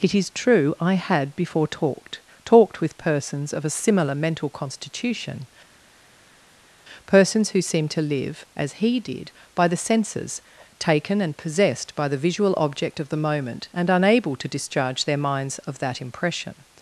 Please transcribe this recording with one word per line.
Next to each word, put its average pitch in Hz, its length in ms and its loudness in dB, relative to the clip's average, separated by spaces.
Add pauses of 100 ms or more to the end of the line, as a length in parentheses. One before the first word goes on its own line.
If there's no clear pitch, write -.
It 202 140 2
is 196 160 0
true 175 480 2
I 180 160 2
had 147 400 0
before 165 320 0
talked - 540 -6 (220)
talked - 380 6
with 160 160 -4
persons 147 560 -2
of 151 100 -6
a 151 60 -2
similar 160 460 2
mental 156 340 -2
constitution; - 920 -8 (1600)
persons 196 440 6
who 185 120 2
seemed 156 300 -2
to 165 100 0
live 147 420 -4 (100)
(as 147 300 -4
he 240 160 2
did) - 320 -10 (220)
by 175 120 4
the 170 100 2
senses, - 680 -2 (360)
taken 175 440 0
and 156 120 -2
possessed 160 600 0
by 147 120 -2
the 139 100 -2
visual 180 400 0
object 143 420 -2
of 147 80 -6
the 160 80 -4
moment 151 560 -4
and 175 160 -2
unable 190 460 4
to 135 140 -8
discharge 131 560 -4
their 147 120 0
minds 139 440 -2
of 139 180 -10
that 131 220 -4
impression. - 560 -6 (240)